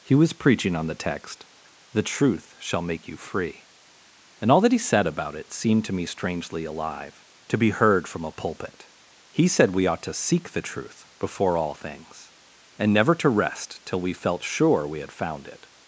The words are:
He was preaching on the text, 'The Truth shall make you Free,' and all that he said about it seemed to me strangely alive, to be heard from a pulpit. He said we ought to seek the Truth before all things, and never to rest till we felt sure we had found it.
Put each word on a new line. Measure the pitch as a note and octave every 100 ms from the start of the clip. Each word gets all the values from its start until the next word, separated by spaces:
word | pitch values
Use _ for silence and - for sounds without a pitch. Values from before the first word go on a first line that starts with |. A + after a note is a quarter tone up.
He | -
was | C3+ D#3+
preaching | - D3+ A2 G2
on | E2+ D#2+
the |
text, | D#2+ D#2+ D2+ - - - - - _ _
'The | G#2+
Truth | - - C#3+ E2 - -
shall | - F#2
make | E2+ E2 -
you |
Free,' | D#2 - G#2 E2+ - - _ _ _ _ _ _ _
and | A2
all | D#3
that | A3+
he | A#3
said | - G#2+
about | F2 D#2 D2
it | D2+ -
seemed | - A#2 A2
to | G#2+
me | F#2
strangely | E2+ - F#2 F2 - E2+
alive, | D#2 D#2 D#2+ D2 C#2+ - - _ -
to | A#2
be | A2
heard | F2+ A2 F#2+ D#2
from | E2+
a | D#2+
pulpit. | - E2+ D#2 - - - _ _ _ _
He | - F3
said | - A#2+
we | F#2 F2+
ought | E2
to | -
seek | - - F3 E3+
the | -
Truth | - - C3 - - _
before | F#2+ - G2 E2+
all | D#2
things, | D2 E2+ D2 - - - _ _ _ _ -
and | G#2+
never | G#2 A#2+ E3
to | D3+
rest | G#2 E2+ - - -
till | - F#2
we | F2+
felt | E2+ F#2+ F2
sure | - - D#3 G#2 D2
we | D#2
had | C#2+
found | - F2 D2+ C#2
it. | - - _